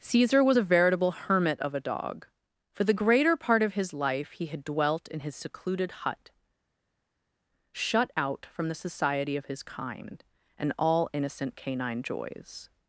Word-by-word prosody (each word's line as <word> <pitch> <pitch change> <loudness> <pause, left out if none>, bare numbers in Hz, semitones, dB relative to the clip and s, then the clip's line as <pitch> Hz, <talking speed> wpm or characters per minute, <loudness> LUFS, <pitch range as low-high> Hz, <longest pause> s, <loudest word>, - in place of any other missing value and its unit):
Caesar 245 +3 +5
was 265 -1 +6
a 245 - +6
veritable 180 -1 +5
hermit 175 -4 +1
of 145 0 -3
a 140 - -2
dog. - - -6 0.5
For 205 - -1
the 220 - +5
greater 240 +11 +5
part 230 -6 +3
of 215 -2 +2
his 195 -4 -2
life 140 0 -2
he 170 - -6
had 160 -2 -9
dwelt 150 +1 -1
in 155 - -7
his 145 -2 -8
secluded 185 0 -5
hut, - - -6 1.4
shut 230 +2 +1
out 135 0 -2
from 165 -1 -5
the 160 -1 -5
society 145 -5 -2
of 145 -1 -5
his 135 -1 -7
kind - - -10 0.3
and 150 -1 -2
all 165 +1 +2
innocent 140 -2 -4
canine 125 -3 -4
joys. - - -9
160 Hz, 165 wpm, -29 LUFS, 145-200 Hz, 1.4 s, was